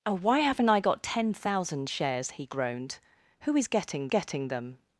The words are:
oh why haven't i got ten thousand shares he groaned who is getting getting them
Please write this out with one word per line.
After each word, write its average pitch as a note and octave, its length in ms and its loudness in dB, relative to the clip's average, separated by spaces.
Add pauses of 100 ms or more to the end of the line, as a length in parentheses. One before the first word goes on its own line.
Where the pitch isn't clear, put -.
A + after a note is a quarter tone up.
oh G3+ 120 0
why A3 220 4
haven't C4+ 300 4
i G#3 100 6
got G3 240 2
ten A3+ 300 0
thousand F3+ 560 -2
shares C3 420 -2
he C#3+ 140 -10
groaned B2+ 540 -4 (420)
who D4 140 0
is C#4 120 4
getting D3 420 -2
getting C#3 420 -2
them B2+ 300 -6 (200)